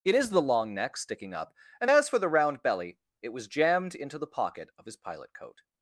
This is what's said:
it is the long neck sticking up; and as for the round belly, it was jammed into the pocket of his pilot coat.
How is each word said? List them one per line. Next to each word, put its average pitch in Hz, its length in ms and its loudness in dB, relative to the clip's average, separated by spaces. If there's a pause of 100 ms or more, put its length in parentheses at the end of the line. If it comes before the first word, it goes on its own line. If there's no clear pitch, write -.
it 190 120 2
is 262 140 2
the 190 120 4
long 117 320 0
neck 101 240 -4
sticking 98 360 -10
up; 80 200 -8 (260)
and 240 120 2
as 285 180 6
for 262 120 -2
the 190 100 2
round 151 340 2
belly, 90 360 -2 (240)
it 117 80 -8
was 110 180 -10
jammed 175 480 0
into 143 220 -10
the 147 100 -8
pocket 87 500 -6
of 87 80 -20
his 110 100 -14
pilot 78 380 -14
coat. - 280 -18 (200)